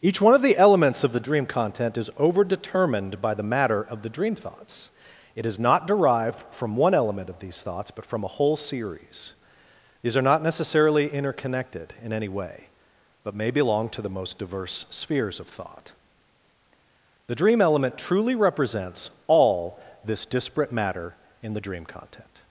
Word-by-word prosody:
Each 190 Hz, +2 st, +2 dB
one 220 Hz, +4 st, +8 dB
of 275 Hz, -, +7 dB
the 275 Hz, -, +5 dB
elements 180 Hz, -10 st, +7 dB
of 140 Hz, -4 st, +2 dB
the 120 Hz, -, 0 dB
dream 140 Hz, +3 st, -1 dB
content 115 Hz, 0 st, -3 dB
is 115 Hz, -3 st, -5 dB
overdetermined 175 Hz, -, +1 dB
by 110 Hz, -2 st, -1 dB
the 105 Hz, -, -6 dB
matter 125 Hz, +5 st, +1 dB
of 115 Hz, -3 st, -12 dB
the 115 Hz, -, -8 dB
dream 200 Hz, -, -2 dB
thoughts; -, -, -14 dB, 0.5 s
it 115 Hz, 0 st, -8 dB
is 110 Hz, -3 st, -4 dB
not 120 Hz, +6 st, +3 dB
derived 120 Hz, -, +2 dB
from 115 Hz, -2 st, -7 dB
one 180 Hz, +9 st, +4 dB
element 100 Hz, -4 st, -1 dB
of 95 Hz, -, -14 dB
these 95 Hz, -2 st, -13 dB
thoughts, -, -, -9 dB
but -, -, -16 dB
from -, -, -6 dB
a -, -, -8 dB
whole 145 Hz, +1 st, +1 dB
series. 140 Hz, -7 st, -8 dB, 0.7 s
These 120 Hz, +2 st, -1 dB
are -, -, +4 dB
not 140 Hz, +4 st, +4 dB
necessarily 155 Hz, -2 st, +2 dB
interconnected 130 Hz, -2 st, -6 dB
in 115 Hz, -1 st, -9 dB
any 110 Hz, -2 st, -4 dB
way, 95 Hz, -1 st, -10 dB, 0.5 s
but 105 Hz, -1 st, -9 dB
may 110 Hz, +3 st, -2 dB
belong 115 Hz, -5 st, +1 dB
to 115 Hz, -, -9 dB
the 100 Hz, -, -6 dB
most 95 Hz, -1 st, -9 dB
diverse 95 Hz, -1 st, -7 dB
spheres -, -, -4 dB
of -, -, -14 dB
thought. -, -, -17 dB, 1.4 s
The 120 Hz, -, -5 dB
dream 215 Hz, -, +4 dB
element 150 Hz, -8 st, +2 dB
truly 210 Hz, +8 st, 0 dB
represents 120 Hz, -, -1 dB, 0.2 s
all 85 Hz, 0 st, +4 dB, 0.2 s
this 110 Hz, 0 st, -5 dB
disparate 130 Hz, +5 st, -3 dB
matter 95 Hz, -6 st, -4 dB, 0.3 s
in 110 Hz, -1 st, -8 dB
the 105 Hz, -, -6 dB
dream 95 Hz, -5 st, -10 dB
content. -, -, -20 dB
120 Hz, 170 wpm, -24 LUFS, 105-155 Hz, 1.4 s, one